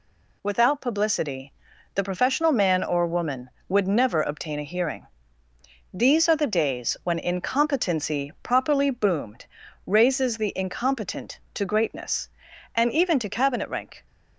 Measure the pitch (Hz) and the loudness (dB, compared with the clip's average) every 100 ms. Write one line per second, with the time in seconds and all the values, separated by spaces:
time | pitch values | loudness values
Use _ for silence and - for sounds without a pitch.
0 | _ _ _ _ 202 202 240 285 254 202 | _ _ _ _ -4 2 4 2 -2 0
1 | 208 - 151 131 135 _ - - _ - | 0 0 -4 -4 -10 _ -20 -20 _ -4
2 | 196 185 254 - 330 247 190 185 - 175 | -4 0 0 2 2 4 4 2 2 0
3 | 170 175 165 131 127 _ _ 202 190 208 | 2 0 -2 -4 -8 _ _ 0 2 2
4 | 254 170 - 151 160 147 147 180 170 110 | 2 2 -2 -4 -6 -6 -6 -4 -4 -6
5 | - _ _ _ _ _ - _ _ 185 | -12 _ _ _ _ _ -20 _ _ 0
6 | 254 311 330 311 285 185 147 123 120 - | 4 4 2 2 2 2 0 0 -6 -6
7 | - 170 - 180 - 269 302 269 - 160 | -2 -2 -2 -4 -2 0 0 0 0 -2
8 | - 147 139 - - 254 254 285 285 247 | -2 -4 -4 -12 0 0 2 2 0 2
9 | 202 160 113 110 - - - - - 208 | 0 0 -4 -14 -20 -20 -20 -16 0 4
10 | 240 262 254 214 214 - 185 - 254 269 | 4 4 -2 0 -4 -2 -6 -2 -2 -2
11 | 196 143 123 - - - 196 208 220 - | -4 -8 -10 -16 -16 -6 -2 0 0 -6
12 | - - - _ - - - - 240 277 | -6 -8 -8 _ -20 -20 -6 -2 0 0
13 | 359 285 196 - 269 240 151 120 101 - | 0 0 -2 0 0 0 -4 -6 -8 -20
14 | _ _ _ | _ _ _